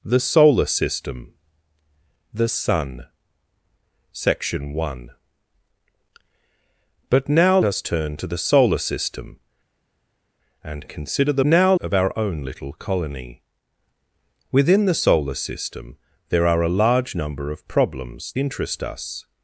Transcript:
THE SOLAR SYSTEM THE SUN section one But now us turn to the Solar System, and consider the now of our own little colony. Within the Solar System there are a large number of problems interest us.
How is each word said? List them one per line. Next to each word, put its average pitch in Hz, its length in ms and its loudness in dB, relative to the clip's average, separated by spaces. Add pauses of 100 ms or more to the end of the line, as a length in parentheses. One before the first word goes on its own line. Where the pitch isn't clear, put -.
THE 117 160 2
SOLAR 135 460 6
SYSTEM - 680 -6 (960)
THE 117 140 0
SUN 69 580 -2 (1040)
section - 640 -4
one 69 380 -6 (2000)
But 135 180 2
now 180 360 4
us 101 160 0
turn 78 380 -2
to 85 100 -6
the 85 80 -4
Solar 117 420 4
System, - 600 -8 (1200)
and 76 240 -8
consider 139 460 -2
the 135 140 2
now 180 300 4
of 87 200 0
our 95 240 2
own 92 240 -2
little 67 300 -8
colony. 71 680 -6 (1080)
Within 165 320 4
the 180 100 2
Solar 76 400 2
System - 640 -10 (320)
there 85 180 2
are 85 160 2
a 87 140 0
large 123 360 2
number 73 380 -4
of - 160 -10
problems 65 680 -2
interest - 480 -4
us. - 400 -10 (200)